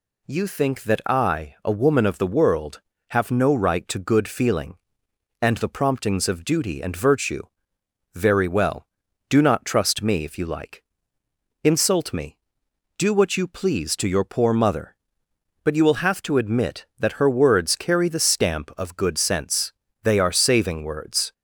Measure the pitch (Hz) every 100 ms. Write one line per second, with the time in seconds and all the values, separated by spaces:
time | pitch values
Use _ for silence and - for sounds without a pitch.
0 | _ _ - 147 202 - 139 131 - 107
1 | - 131 110 80 76 _ - 104 143 143
2 | 104 90 95 120 143 80 76 - _ _
3 | _ 120 117 123 131 139 92 87 - 104
4 | 92 110 101 - 123 85 69 - _ _
5 | _ _ _ _ 117 110 104 - 139 131
6 | 107 95 95 87 85 165 113 69 90 87
7 | 131 143 - 69 - _ _ _ _ _
8 | _ 87 104 101 92 95 87 - _ _
9 | _ _ _ 135 151 117 - 117 98 -
10 | 104 92 73 - 82 76 - - _ _
11 | _ _ _ _ _ _ 151 160 - 185
12 | - 85 73 _ _ _ _ _ _ -
13 | 196 202 196 - 180 - 190 117 73 -
14 | 104 95 95 - 117 113 110 78 - _
15 | _ _ _ _ _ _ - 151 156 147
16 | 180 196 - 139 104 120 90 - - _
17 | 110 - 143 123 139 98 82 - - 175
18 | 175 156 - - 95 78 73 - 92 -
19 | 92 80 - 85 69 - - _ _ _
20 | 110 104 90 - - 120 92 80 76 76
21 | - - - _